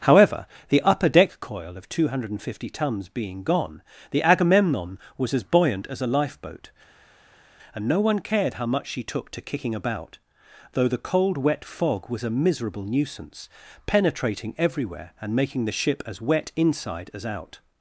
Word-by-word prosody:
However, - - +7 0.2
the - - +5
upper - - +4
deck - - +6
coil 85 +2 -10
of 95 - -15
two 160 -2 +1
hundred 110 -7 -5
fifty - - -8
tons 115 - -3
being 95 -2 -7
gone, - - -1 0.3
the 145 - 0
Agamemnon 170 - +5 0.2
was 130 -3 -2
as 130 -3 0
buoyant 155 - +3
as 135 0 -9
a 130 - -1
lifeboat, 140 +3 -3 1.0
and 105 +2 -5
no 170 - +3
one 215 0 +3
cared 210 -1 0
how 120 - -5
much 135 +4 -1
she 125 - -5
took - - -6
to - - -9
kicking 135 -5 -5
about, 110 - -6 0.5
though 125 -1 +2
the 125 -1 -2
cold 185 -3 +1
wet 150 +3 0
fog 165 -7 -3
was 120 0 -5
a 120 - -2
miserable 120 - -1
nuisance, 130 +8 -4 0.4
penetrating 125 - +1
everywhere 120 - -2
and 110 +1 -5
making 130 -2 0
the 110 - -2
ship 140 +7 -1
as - - -11
wet 155 +6 0
inside 150 - -1
as - - -10
out. - - -8
130 Hz, 170 wpm, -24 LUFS, 110-160 Hz, 1.0 s, However